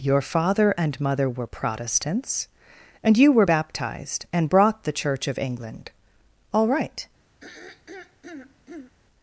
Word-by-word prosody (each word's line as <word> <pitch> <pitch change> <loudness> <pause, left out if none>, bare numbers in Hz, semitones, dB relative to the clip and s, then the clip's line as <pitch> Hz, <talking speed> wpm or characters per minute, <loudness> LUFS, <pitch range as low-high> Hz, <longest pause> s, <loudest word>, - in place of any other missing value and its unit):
"Your 140 0 +2
father 195 +7 +2
and 150 -6 -2
mother 140 -1 -1
were 125 -1 -6
Protestants? 120 - -3 0.6
and 220 -1 +5
you 285 +3 +8
were 220 -5 +6
baptized 165 -5 -1
and 165 -3 0
brought 210 +4 +4
the 150 - -4
Church 140 -2 -3
of 135 - -4
England?" 120 -4 -8 0.6
"All 220 +1 +3
right!" 270 +6 -3
155 Hz, 115 wpm, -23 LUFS, 135-210 Hz, 0.6 s, you